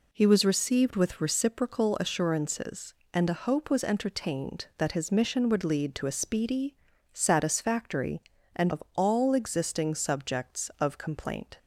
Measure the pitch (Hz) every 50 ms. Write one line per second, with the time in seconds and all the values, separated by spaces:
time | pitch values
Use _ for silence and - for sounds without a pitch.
0 | _ _ _ - 208 208 208 202 202 196 185 - - - 247 247 254 247 - 202
1 | 180 - - - 160 156 - - - 226 - - 240 240 - - 220 214 208 -
2 | 175 - - - 180 170 160 156 151 151 - - - - - - - - _ _
3 | _ _ - 175 175 170 170 - - 240 262 294 302 - 285 254 - - 208 202
4 | - 196 _ - - 170 143 135 135 - - - - - _ - 160 156 - 175
5 | 160 - 190 208 233 - - 254 247 233 226 196 180 156 156 143 143 143 135 -
6 | - 135 - - - - - 220 226 233 262 262 269 285 _ _ _ _ _ _
7 | _ _ _ - - - 175 156 151 156 - - - 226 226 233 - - - 139
8 | 127 - 151 165 _ - _ _ _ _ _ - 175 175 156 147 - _ _ -
9 | 185 202 220 233 254 269 269 269 220 - - 165 165 - - - 156 156 156 -
10 | - - 143 143 - - 135 127 131 _ _ - - - - _ 151 143 - -
11 | - - 151 - - - 110 - - _ - - _